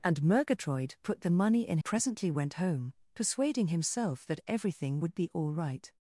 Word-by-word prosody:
And 165 -5 +2
Murgatroyd 160 - +2
put 210 - -3
the 180 - -1
money 215 +6 +4
in 170 - 0
presently 215 - 0
went 145 -1 -2
home, 150 -8 -2 0.2
persuading 250 - +1
himself 165 - -1
that 160 +1 -4
everything 185 -11 -2
would 170 +2 -3
be 175 -3 -2
all 155 -2 -1
right. 150 -4 -5
170 Hz, 165 wpm, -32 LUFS, 150-220 Hz, 0.2 s, money